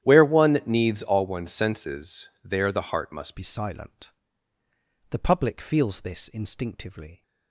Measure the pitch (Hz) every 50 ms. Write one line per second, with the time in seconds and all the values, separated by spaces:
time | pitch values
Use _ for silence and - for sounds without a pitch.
0 | _ 131 139 156 156 143 156 160 156 151 147 139 - 113 113 117 117 113 110 101
1 | - - 101 98 98 95 95 90 87 82 - - 107 110 107 - - - 69 73
2 | 73 - - - - - _ _ _ - 98 95 98 101 98 101 - - - 82
3 | 71 _ 78 76 73 - _ - 95 - - 117 107 101 82 - 104 - _ _
4 | - - _ _ _ _ _ _ _ _ _ _ _ _ _ _ _ _ _ _
5 | _ _ - - - - 180 - - 117 - - - - 151 156 135 104 95 -
6 | - 95 87 - - - - 110 107 - - - 131 113 - - - - - -
7 | 78 78 85 _ _ _ _ _ _ _